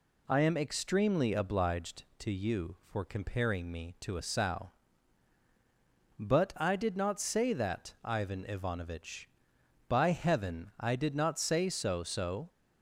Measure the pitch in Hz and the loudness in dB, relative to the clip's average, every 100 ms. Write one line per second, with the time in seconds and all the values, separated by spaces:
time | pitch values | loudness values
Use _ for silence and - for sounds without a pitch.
0 | _ _ - 135 156 165 147 - - 190 | _ _ 0 4 4 4 -2 -4 0 4
1 | 214 185 120 101 95 98 87 87 85 - | 4 4 4 4 2 2 2 2 -4 -14
2 | - _ 113 95 104 110 85 92 _ 107 | -20 _ -4 -2 0 0 -2 -8 _ -6
3 | 92 104 92 123 120 95 85 85 82 - | -4 -6 -4 0 0 0 -4 -6 -8 -10
4 | - 87 - - 98 85 98 _ _ _ | -6 -6 -2 0 0 0 -8 _ _ _
5 | _ _ _ _ _ _ _ _ _ _ | _ _ _ _ _ _ _ _ _ _
6 | _ - 107 135 190 - 160 190 226 185 | _ -12 2 4 4 0 0 0 -2 0
7 | 202 202 - 214 254 175 101 - - - | -2 -2 -2 0 0 2 0 -2 -8 -12
8 | - 110 98 95 92 101 92 85 85 80 | -2 -2 0 -4 -4 -4 -2 -4 -6 -8
9 | - - - _ _ _ _ _ _ 123 | -10 -14 -16 _ _ _ _ _ _ 2
10 | 165 170 175 151 95 82 87 - 117 127 | 4 2 2 2 0 -6 -10 -4 -2 0
11 | 151 143 160 147 - 165 185 - 110 87 | 0 2 0 0 0 0 0 0 0 0
12 | 85 - 87 98 165 _ _ _ | -2 -4 -2 -4 -8 _ _ _